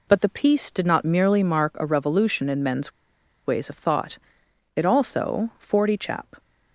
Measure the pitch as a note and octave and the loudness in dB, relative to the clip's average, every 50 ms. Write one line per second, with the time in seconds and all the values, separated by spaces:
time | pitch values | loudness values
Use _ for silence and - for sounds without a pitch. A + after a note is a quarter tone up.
0 | _ _ G#3 F#3+ - G3 _ - - D4 D4 C#4+ - - _ - F3 F3 E3+ - | _ _ 2 2 2 -4 _ 0 2 2 2 2 -2 -6 _ -2 0 2 2 2
1 | - D#3+ E3+ F3+ F#3+ G3 G#3 G3+ F#3+ F3+ E3 D#3 D3+ D3+ - - D#3 D3 D#3+ C#3+ | 2 0 0 2 2 2 2 2 2 0 2 0 0 -2 -2 -6 -4 -2 -2 0
2 | C#3 D3 D#3 F#3+ A3 G#3+ - - C#3 C#3 C#3 C#3+ C#3 C3 B2+ C3+ C#3+ - _ _ | 0 0 0 0 0 0 -2 -4 -4 -2 -2 -2 -2 -2 -2 -4 -6 -8 _ _
3 | _ _ _ _ _ _ _ _ _ - B2 - - - D3 - - D#3+ D3+ C#3+ | _ _ _ _ _ _ _ _ _ -4 -4 -4 -4 -8 -14 -4 -2 0 0 0
4 | - - - - _ _ _ _ _ _ _ _ _ _ _ - E3 F3+ A3 C#4+ | -2 -4 -8 -8 _ _ _ _ _ _ _ _ _ _ _ -2 2 2 2 2
5 | C4 - - - - - - - A3 A3+ _ _ - - - G#3 G#3 G#3 G#3 G3+ | 2 0 -2 -2 -2 -2 -2 -4 -4 -6 _ _ -4 0 0 2 2 2 -2 -2
6 | - - - - - _ - - _ _ _ _ _ _ | -4 -6 -6 -8 -10 _ -20 -20 _ _ _ _ _ _